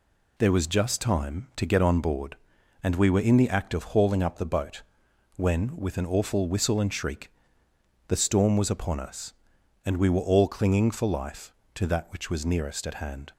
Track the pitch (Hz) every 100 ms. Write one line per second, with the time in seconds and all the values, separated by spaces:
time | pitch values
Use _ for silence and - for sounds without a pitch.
0 | _ _ _ _ 104 92 80 101 107 -
1 | 123 87 71 80 123 - 87 98 90 87
2 | 80 69 69 - _ _ _ _ 95 90
3 | 98 92 113 123 123 98 - 85 - 110
4 | 101 98 87 - 80 82 71 - - _
5 | _ _ _ - 90 82 113 175 92 95
6 | 87 95 104 101 90 98 - 107 101 -
7 | 80 69 - _ _ _ _ _ _ _
8 | - 95 - 104 107 104 101 98 - 73
9 | 65 - - _ _ _ _ _ - 92
10 | 95 90 92 95 98 - 101 98 110 -
11 | 110 73 67 - - _ _ - 85 85
12 | - - - 82 80 87 73 - 80 -
13 | 73 67 69